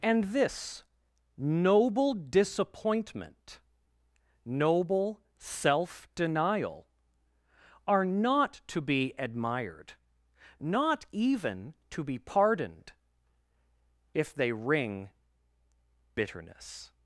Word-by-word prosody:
And 225 +1 +4
this:" 230 +8 -1 0.6
Noble 205 - +4
disappointment, 195 - -1 0.8
noble 180 - +1 0.2
self 160 +3 0
denial, 170 +4 -1 1.0
are 195 -2 +5
not 245 +9 +2
to 170 - -4
be 135 -3 +1
admired, 115 - -5 0.7
not 275 - +1
even 200 - -1 0.2
to 165 - -6
be 140 -3 -5
pardoned, 200 - +1 1.2
if 155 - -1
they 120 - +1
ring 110 -5 -1 1.0
bitterness. - - -8
170 Hz, 75 wpm, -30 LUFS, 125-210 Hz, 1.2 s, are